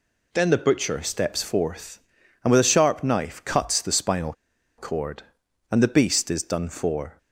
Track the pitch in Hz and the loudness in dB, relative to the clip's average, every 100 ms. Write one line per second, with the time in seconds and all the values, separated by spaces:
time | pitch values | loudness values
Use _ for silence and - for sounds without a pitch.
0 | _ _ _ 170 175 147 139 127 - 76 | _ _ _ 0 2 4 4 0 -2 -6
1 | - - 87 - - 101 80 85 - - | -6 -2 -2 -2 -2 -2 -2 -6 -16 -20
2 | _ _ _ _ 120 123 123 170 156 - | _ _ _ _ 4 4 6 4 4 2
3 | 135 110 78 - - 143 - - - - | 0 0 -2 -10 -2 -2 0 -4 -2 -2
4 | - 92 80 - _ _ _ _ - 80 | 0 -2 -2 -8 _ _ _ _ -6 -4
5 | 73 73 - _ _ _ _ 113 120 151 | -4 -10 -20 _ _ _ _ 2 4 4
6 | 107 - - 85 - 87 85 - 87 73 | 2 0 -2 -6 -4 -4 -4 -4 -4 -4
7 | 71 _ _ | -8 _ _